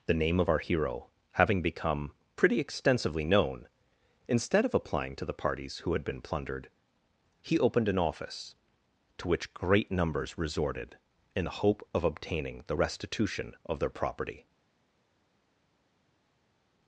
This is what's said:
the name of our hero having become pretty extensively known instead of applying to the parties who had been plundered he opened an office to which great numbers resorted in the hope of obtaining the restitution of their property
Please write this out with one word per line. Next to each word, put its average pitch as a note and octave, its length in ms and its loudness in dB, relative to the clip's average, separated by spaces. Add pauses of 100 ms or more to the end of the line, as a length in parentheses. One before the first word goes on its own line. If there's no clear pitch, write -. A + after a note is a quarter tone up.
the F2 80 2
name E2 240 2
of F2 100 2
our D#2+ 120 2
hero C#2+ 500 -2 (240)
having F#2 280 4
become D2+ 520 -2 (240)
pretty F3+ 240 4
extensively F#2 640 0
known D2 420 4 (640)
instead C#3 360 2
of B3 80 -2
applying C2+ 440 0
to - 80 -6
the D#2 80 -4
parties C#2 460 -4
who E2+ 140 -2
had D#2 120 -2
been B1+ 160 -4
plundered C2+ 480 -6 (720)
he - 180 0
opened A2+ 300 4
an F#2 100 2
office - 560 -4 (600)
to - 100 -8
which - 260 0
great G2 380 2
numbers D#2+ 460 0
resorted D2 600 -4 (380)
in F#2 120 -2
the - 160 -6
hope G#2 340 2
of E2+ 100 0
obtaining C#2+ 640 -2
the D#2 100 -2
restitution - 800 -2 (100)
of D#2 140 -2
their D2 100 0
property - 560 -6 (2500)